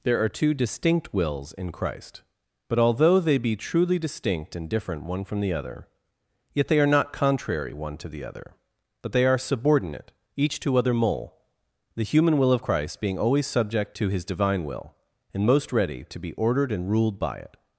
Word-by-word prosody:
There 120 -3 +2
are 110 - +2
two 150 +5 +1
distinct 155 +6 0
wills 75 -6 -2
in 90 -2 -7
Christ - - -8 0.4
But 115 - 0
although 150 +11 +6
they 155 -6 +3
be 115 -3 -1
truly 175 - +1
distinct 100 - -4
and 80 -2 -7
different 90 -9 -4
one 90 +3 -5
from 105 +1 -5
the 100 -3 0
other, 70 -6 -7 0.7
yet 140 - 0
they 155 -2 +5
are 145 - +5
not 145 0 +3
contrary 140 - -1
one 75 0 -8
to 85 - -11
the 75 -2 -10
other, - - -12 0.5
but - - -7
they 125 0 +4
are 130 0 +5
subordinate 130 - 0 0.2
each 145 +1 0
to 135 -3 +1
other; 125 0 +3
mole 115 -2 -1 0.6
the 115 - -2
human 155 +6 +4
will 130 -2 +5
of 125 0 +1
Christ 75 - -2
being 95 -3 -2
always 135 +5 +2
subject 110 -5 -1
to 105 -2 -1
His 95 -3 -3
divine 100 -2 0
will, 70 - -10 0.4
and 100 +2 -1
most 140 +3 +3
ready 65 - 0
to - - -12
be - - -8
ordered 125 +2 +1
and 95 0 -3
ruled 110 -2 +1
by 85 -7 -3
it. - - -17
115 Hz, 195 wpm, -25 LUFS, 95-140 Hz, 0.7 s, although